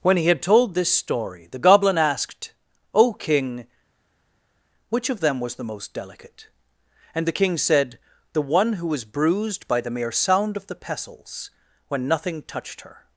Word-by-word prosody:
When 185 +1 +4
he 165 -1 0
had 175 -4 +4
told 215 +3 +5
this 180 -1 +1
story, 90 -7 -1
the 130 - -9
goblin 195 +3 +7
asked: 150 -3 -1 0.4
"O 225 +2 +6
King, 130 - -2 1.2
which 240 +2 -1
of 250 -6 -3
them 145 -5 +1
was 120 0 -5
the - - -9
most 105 -3 -9
delicate?" - - -13 0.7
And 165 0 -3
the 165 - -1
king 185 -4 +2
said: 140 -6 +2 0.3
"The 155 - 0
one 180 +11 +2
who 170 -4 -5
was 150 -7 -3
bruised 170 - -1
by 120 0 +1
the 120 - -7
mere 120 -1 -4
sound 200 - +2
of 195 -1 -8
the - - -8
pestles, - - -9 0.4
when 135 -2 -3
nothing 165 0 -2
touched - - -10
her. - - -20
160 Hz, 175 wpm, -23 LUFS, 130-195 Hz, 1.2 s, goblin